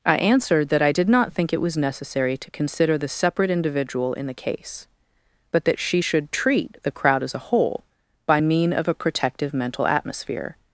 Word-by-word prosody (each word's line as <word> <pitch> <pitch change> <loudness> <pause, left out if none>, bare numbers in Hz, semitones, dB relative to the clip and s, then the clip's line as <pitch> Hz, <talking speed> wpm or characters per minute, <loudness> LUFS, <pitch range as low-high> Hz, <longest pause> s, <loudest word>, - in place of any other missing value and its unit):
I - - +5
answered 185 - +3
that 150 -1 +3
I 145 0 +5
did 180 +7 +1
not 245 0 +4
think 170 -3 -2
it 165 - 0
was 170 -2 -2
necessary 135 -2 -2
to - - -14
consider 155 +2 0
the 145 -1 -5
separate 180 +6 0
individual 140 -7 -1
in 135 +2 -6
the 130 - -6
case, - - -8 0.6
but 165 -1 +1
that 165 - +2
she 180 - +1
should 155 -4 0
"treat" 265 +1 +1
the 140 - -2
crowd 135 -1 +2
as - - -5
a - - -4
whole, - - 0 0.4
by 155 -2 +5
mean 160 +2 +2
of 165 - -2
a 170 - +3
protective 145 -3 -2
Mental 125 -2 -2
Atmosphere. - - -3
155 Hz, 195 wpm, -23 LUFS, 140-170 Hz, 0.6 s, I